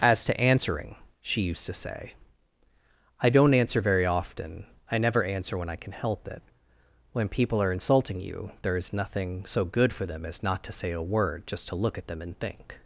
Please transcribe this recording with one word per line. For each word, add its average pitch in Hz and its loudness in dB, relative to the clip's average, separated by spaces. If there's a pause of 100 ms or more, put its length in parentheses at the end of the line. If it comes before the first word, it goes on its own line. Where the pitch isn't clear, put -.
"As 117 6
to - 0
answering," 123 2 (260)
she - -2
used 87 -2
to 107 -4
say, - -4 (1040)
"I 127 4
don't 139 8
answer 120 4
very 98 4
often. 87 -4 (240)
I 117 0
never 113 2
answer 92 -4
when 87 -6
I 82 -6
can - -12
help - -4
it. - -12 (720)
When 110 -2
people 117 0
are 95 2
insulting 101 2
you, 92 -10 (120)
there 92 0
is 90 -4
nothing 95 -4
so - 0
good 120 2
for 95 -6
them 80 -8
as 82 -4
not 95 -2
to - -8
say - 0
a 85 -4
word 90 0
just - -6
to - -6
look 98 -2
at - -12
them 82 -8
and 85 -10
think. - -10